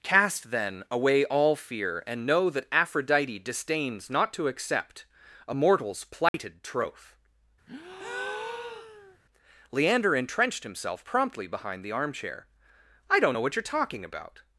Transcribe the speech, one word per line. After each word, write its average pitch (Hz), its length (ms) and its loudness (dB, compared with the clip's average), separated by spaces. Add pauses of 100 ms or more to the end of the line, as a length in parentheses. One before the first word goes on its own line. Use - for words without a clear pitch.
Cast, 190 480 2
then, 101 380 -2
away 135 360 4
all 147 300 4
fear, 98 520 -4
and 117 180 -6
know 170 240 4
that 135 220 -4
Aphrodite 143 680 2
disdains 123 680 -4
not 170 240 0
to 156 140 -2
accept - 580 -4 (420)
a 131 80 -4
mortal's 139 500 2
plighted - 600 -2
troth!" - 520 -4 (2500)
Leander 180 460 4
entrenched 131 480 0
himself 92 400 -6
promptly 247 420 0
behind 95 380 -6
the 104 80 -6
armchair. 131 560 -6 (640)
"I 403 100 6
don't 160 140 4
know 123 100 0
what 139 140 0
you're 226 80 -2
talking 220 420 -4
about!" 80 380 -12 (160)